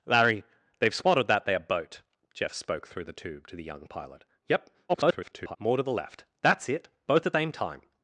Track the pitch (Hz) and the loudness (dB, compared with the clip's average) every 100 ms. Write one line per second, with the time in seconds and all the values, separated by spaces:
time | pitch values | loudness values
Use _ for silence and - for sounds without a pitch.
0 | - 120 117 107 - _ _ _ 113 - | 4 4 6 2 -8 _ _ _ 0 2
1 | 185 160 117 107 - 92 80 90 78 - | 2 2 4 0 2 -2 0 -4 -4 -18
2 | _ _ _ - 78 - - 78 - 95 | _ _ _ -8 -6 -6 -6 -6 -6 -12
3 | 85 78 90 73 - 85 80 73 76 85 | -12 -12 -12 -14 -14 -14 -12 -14 -12 -14
4 | 71 69 _ _ _ - - _ - 180 | -14 -18 _ _ _ -4 -4 _ -4 2
5 | 147 - - - - - 110 127 135 113 | 2 2 -10 -12 -12 -4 0 0 0 -4
6 | 73 - _ _ 156 190 - 143 - _ | -6 -16 _ _ 2 2 -2 -6 -6 _
7 | - 151 170 160 160 - 92 69 _ _ | 2 2 2 -2 -2 -4 -6 -6 _ _